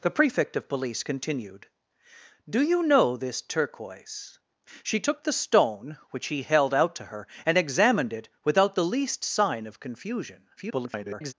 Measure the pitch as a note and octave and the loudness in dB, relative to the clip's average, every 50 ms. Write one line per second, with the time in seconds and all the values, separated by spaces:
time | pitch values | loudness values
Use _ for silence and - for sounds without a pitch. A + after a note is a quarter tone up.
0 | - F3 - - D4+ C4 - - D3 - - C#3 - _ D3 C3 C3 B2 A2+ - | -2 -2 2 2 2 2 2 0 -2 0 -2 -8 -4 _ -4 -4 -4 -4 -6 -6
1 | - - C3+ C3+ - D#3 D3+ B2+ G#2+ G2 F#2+ G2 - _ _ _ _ _ _ _ | -6 -6 -6 -4 -4 -4 -4 -4 -6 -10 -14 -18 -20 _ _ _ _ _ _ _
2 | _ _ - - - - _ _ _ D3+ D3 A#3 C#4+ D#4+ F4 F4 E4+ D4+ D4 C4 | _ _ -20 -20 -20 -20 _ _ _ -4 -2 0 2 2 2 2 4 6 6 6
3 | D#3+ B2 B2+ A#2 C3 B2+ B2 - - - - D#3+ D3 - - - A2 F#2+ F#2+ F#2+ | 6 4 2 -2 -4 -6 -6 -8 -10 -4 -2 -2 -2 -2 -4 -14 -14 -14 -14 -16
4 | - - - - - - - _ _ _ _ _ _ - - - _ - - G#3+ | -16 -16 -16 -16 -16 -18 -20 _ _ _ _ _ _ -20 -20 -12 _ -4 -4 0
5 | - - D4+ _ - D#4 - - - - - G#3 D3 A#2 G#2+ G2 A2+ C#3+ D#3 - | 0 -2 -2 _ -4 -4 -4 -4 -2 4 6 6 6 4 -2 -8 -12 -14 -14 -16
6 | _ _ - B2+ - - D3+ C#3+ - - D#3 D3+ C#3 C3+ C3+ C3+ D#3+ F3 - - | _ _ -10 -10 -8 -6 -6 -8 -2 2 4 4 4 4 4 2 2 2 0 -12
7 | G#2 F#2+ G#2+ G#2 G2 _ - - - D#3+ E3 F3+ E3+ C#3+ B2+ D3 G#3 B3 A#3+ F3 | -14 -12 -12 -12 -12 _ -20 -6 -2 0 2 2 0 0 2 4 4 4 4 2
8 | C3 A2+ A2 A2 - _ _ _ _ D3+ D3+ F#3+ G3 G3+ G3+ G3 E3+ F3 G#3+ C#4 | 0 -2 -6 -10 -12 _ _ _ _ 2 4 4 4 4 2 0 0 0 0 -2
9 | C#4 B3 - - - - - - G#3 F3+ C3 A2+ A2 A2 G#2 - - C3 A#2 - | -2 -4 -6 -8 -8 -4 0 0 0 0 0 -4 -6 -12 -14 -12 -12 -12 -12 -10
10 | - G3 B3 A3+ C#3+ - - _ _ _ _ - - G#3+ - C3 B2 B2+ - G#2 | -10 -8 -6 -6 -8 -8 -12 _ _ _ _ -12 -12 -6 -6 -6 -6 -6 -8 -10
11 | G2+ G2+ G#2 G#2 D3+ C#3 B2 | -8 -10 -10 -10 -10 -12 -10